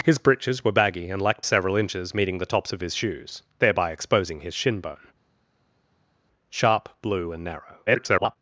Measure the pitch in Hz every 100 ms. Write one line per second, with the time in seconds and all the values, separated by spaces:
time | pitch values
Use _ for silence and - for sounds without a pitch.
0 | - 147 - 131 - 127 110 101 104 87
1 | 87 98 101 - - 104 92 101 101 95
2 | 90 104 95 92 90 104 - 90 87 -
3 | 113 73 - - _ _ 117 95 87 80
4 | - 110 87 78 82 - 135 104 80 73
5 | - _ _ _ _ _ _ _ _ _
6 | _ _ _ _ _ - 117 110 - _
7 | 110 95 85 82 85 78 - - - 90
8 | - 95 85 _